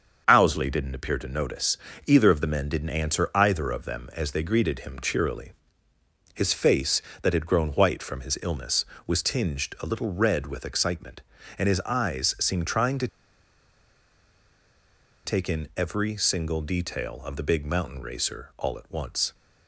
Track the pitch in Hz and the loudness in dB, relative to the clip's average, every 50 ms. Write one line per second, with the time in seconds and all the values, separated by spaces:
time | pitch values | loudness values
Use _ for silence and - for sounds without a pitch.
0 | _ _ _ _ _ - 120 117 98 80 71 85 69 67 65 78 67 67 65 67 | _ _ _ _ _ 8 8 8 8 6 4 0 -2 0 0 -2 -2 -2 -6 -6
1 | - - 80 67 - - 67 76 73 - - - - - - - - - - - | -4 -4 -4 -4 -4 -6 -4 -4 -4 -4 -4 -4 -2 -2 -2 -4 -8 -18 -18 -10
2 | - - 143 135 107 101 85 73 - 80 76 71 69 73 80 76 76 80 - 80 | 4 8 8 10 10 8 6 6 2 0 0 0 0 -2 -2 -2 -2 -2 -2 -2
3 | 78 78 - - 85 - - 98 101 104 95 80 73 64 60 60 - 62 58 60 | -2 0 0 0 0 0 4 4 4 4 4 0 -2 -2 -4 -4 -6 -8 -8 -8
4 | 60 - - - 78 73 - 80 82 85 110 117 107 80 71 - - - 69 - | -10 -12 -6 -6 -6 -2 -2 -4 -2 2 2 2 2 2 -2 -4 -8 -12 -10 -8
5 | - - - - 85 69 58 53 65 - - _ _ _ _ _ _ _ _ _ | -6 -2 0 0 0 0 -2 -6 -12 -16 -18 _ _ _ _ _ _ _ _ _
6 | _ _ _ _ _ _ - - 101 - - - - 151 101 69 67 - - - | _ _ _ _ _ _ -4 -4 -2 -2 -2 2 4 4 4 4 2 -2 -2 -2
7 | - - - - - 92 82 82 80 - 92 85 80 76 71 - 98 90 71 - | -4 -8 -18 -2 0 0 0 0 0 2 2 2 2 2 4 4 4 4 4 -2
8 | - - - 65 65 69 - - - 90 80 67 62 - - - - - - - | -6 -8 -8 -8 -4 -6 -6 -4 -2 -4 -4 -4 -4 -2 -2 -4 -4 -4 -16 -16
9 | _ - 87 - - - - 131 110 82 71 69 - - - - - - 113 107 | _ -2 -2 0 0 -2 0 0 0 0 0 -2 -4 -6 -6 -10 -4 -4 -2 -2
10 | 120 107 87 90 110 110 87 76 71 71 67 62 - 69 - - - 87 87 - | -2 -4 0 2 2 4 4 0 -2 -4 -8 -8 -8 -6 -4 -2 0 0 -2 -4
11 | - 65 - - - _ _ - - - - - 98 98 95 87 - - 120 127 | -8 -16 -16 -18 -20 _ _ -20 -20 -18 -4 0 2 2 2 2 0 -2 -2 0
12 | 117 90 69 65 - - - - - - 98 87 82 - - 113 117 127 139 131 | 0 0 -2 -2 -2 -4 -2 -2 -2 -2 0 0 -2 0 0 2 2 2 0 -2
13 | 131 117 _ _ _ _ _ _ _ _ _ _ _ _ _ _ _ _ _ _ | -2 -4 _ _ _ _ _ _ _ _ _ _ _ _ _ _ _ _ _ _
14 | _ _ _ _ _ _ _ _ _ _ _ _ _ _ _ _ _ _ _ _ | _ _ _ _ _ _ _ _ _ _ _ _ _ _ _ _ _ _ _ _
15 | _ _ _ _ _ - - 98 90 - 82 80 78 - - - 87 82 - 104 | _ _ _ _ _ -2 0 0 0 0 -2 -4 -4 -6 -4 -4 -4 -2 -2 -2
16 | 104 107 107 104 - - - 87 82 80 80 80 76 73 90 87 87 - - 67 | -2 -2 -2 -2 -2 -2 0 -2 -2 -2 -2 -2 -2 -2 -2 -2 -2 -4 -6 -6
17 | 60 57 57 62 65 71 71 - 73 78 85 78 71 73 82 90 80 60 69 64 | -6 -6 -8 -10 -10 -8 -6 -4 0 0 0 0 0 -2 -2 -2 -2 -2 -8 -10
18 | 58 57 62 58 - - 53 55 60 - _ - - 67 57 55 - _ - 80 | -8 -8 -6 -4 -4 -4 -6 -8 -14 -16 _ -4 -4 -2 -2 -4 -10 _ -6 -6
19 | 67 57 - - - - - _ _ _ _ _ _ | -6 -6 -4 -4 -4 -4 -6 _ _ _ _ _ _